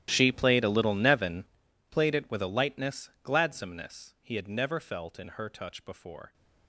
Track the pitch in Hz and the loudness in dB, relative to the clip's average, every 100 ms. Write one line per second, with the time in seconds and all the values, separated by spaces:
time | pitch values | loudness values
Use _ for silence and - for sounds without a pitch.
0 | - - 131 - 127 123 110 107 110 98 | -2 4 4 6 4 6 4 4 2 4
1 | 123 139 92 85 - _ _ _ _ - | 4 4 2 -4 -12 _ _ _ _ 0
2 | 156 147 - 107 92 107 139 - 135 - | 2 0 -4 -4 -2 0 -2 -2 -8 -8
3 | - _ - 147 165 - 92 85 - - | -18 _ 0 0 0 -4 -10 -10 -12 -16
4 | - _ - 110 98 107 139 160 - 92 | -20 _ -6 -6 -4 -4 -2 -4 -6 -10
5 | 82 - 87 - 107 - - - - - | -8 -12 -14 -10 -12 -10 -12 -12 -16 -16
6 | 87 80 - _ _ _ | -14 -16 -18 _ _ _